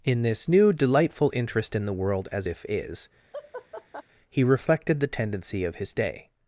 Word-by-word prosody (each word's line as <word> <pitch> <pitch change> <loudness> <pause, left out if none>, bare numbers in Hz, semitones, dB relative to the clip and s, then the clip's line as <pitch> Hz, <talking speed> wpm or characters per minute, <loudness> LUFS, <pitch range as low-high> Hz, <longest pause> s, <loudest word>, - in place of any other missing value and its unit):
In 125 -3 +1
this 115 +5 0
new 205 +4 +7
delightful 145 0 +3
interest 115 -3 -3
in 105 -2 -1
the 100 - -3
world 95 0 -2
as 100 -1 -4
if 85 - -6
is, - - -4 1.2
he 135 -3 +2
reflected 155 +4 +2
the 145 - +1
tendency 105 -4 -3
of 85 -1 -6
his - - -4
day. - - -4
120 Hz, 165 wpm, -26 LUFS, 100-145 Hz, 1.2 s, new